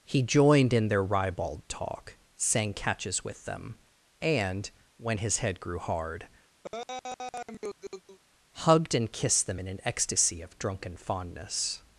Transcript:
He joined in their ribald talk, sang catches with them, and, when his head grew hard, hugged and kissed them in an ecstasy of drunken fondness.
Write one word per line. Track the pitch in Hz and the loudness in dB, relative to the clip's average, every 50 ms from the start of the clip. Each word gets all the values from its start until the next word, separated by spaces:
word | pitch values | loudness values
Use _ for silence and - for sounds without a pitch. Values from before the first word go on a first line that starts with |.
| _ | _
He | - - 143 | 0 2 2
joined | 127 - - 147 143 147 147 143 135 120 123 | 2 6 6 8 8 10 10 8 8 6 6
in | 117 110 | 4 4
their | 107 104 101 95 | 4 4 2 4
ribald | 98 101 98 95 95 87 - 87 80 - 113 - _ | 4 2 2 2 0 -2 -2 -4 -4 -4 -8 -10 _
talk, | - - - - - - - - - _ _ _ _ | -8 -6 -6 -6 -6 -8 -12 -20 -20 _ _ _ _
sang | - - - - 120 107 104 98 | -2 0 2 2 2 0 0 -4
catches | - - 117 98 - - 104 - - - | -2 -2 -2 -2 -2 -4 -4 -4 -4 -4
with | - 104 - - | -6 -12 -10 -10
them, | - 98 95 92 110 113 - _ _ _ _ _ _ _ _ | -10 -8 -8 -10 -14 -14 -16 _ _ _ _ _ _ _ _
and, | - 160 156 120 98 92 92 98 107 - - _ _ _ _ | 0 0 2 2 0 0 -2 -4 -6 -8 -14 _ _ _ _
when | _ 117 117 113 98 | _ -2 -2 -2 0
his | 117 107 - | 0 0 0
head | - - 104 95 - | 0 0 -2 -2 -4
grew | - - 87 87 | -6 -8 -6 -6
hard, | - - 95 82 80 80 82 85 - - _ - _ _ _ _ _ - - 226 240 - 254 254 _ 254 247 _ 254 247 - 247 240 - 226 220 - 208 196 _ - 196 - 190 _ - 196 _ _ _ _ _ _ _ | -4 -2 -2 -2 -2 -6 -8 -10 -14 -18 _ -20 _ _ _ _ _ -12 -10 -10 -10 -10 -10 -10 _ -12 -10 _ -12 -10 -10 -10 -12 -12 -12 -10 -10 -10 -10 _ -14 -14 -14 -14 _ -20 -20 _ _ _ _ _ _ _
hugged | _ - - 165 160 160 165 - - | _ 0 6 6 6 6 6 2 0
and | 123 113 - | 0 0 -2
kissed | - - - 120 - - - | -4 -4 0 0 2 0 0
them | - 95 90 | -2 -6 -6
in | 92 95 | -6 -8
an | 95 98 - | -10 -4 -4
ecstasy | 123 - - - - 104 - - - 87 82 | -6 -2 -2 -4 0 2 2 2 2 0 -6
of | 82 80 - _ | -12 -14 -12 _
drunken | - 107 95 92 - 95 85 | -4 -4 -4 -4 -8 -10 -12
fondness. | - - - 101 92 90 87 82 76 - - - - - - - - - _ _ | -10 -6 -4 -4 -4 -4 -8 -10 -12 -12 -8 -6 -4 -4 -4 -6 -10 -14 _ _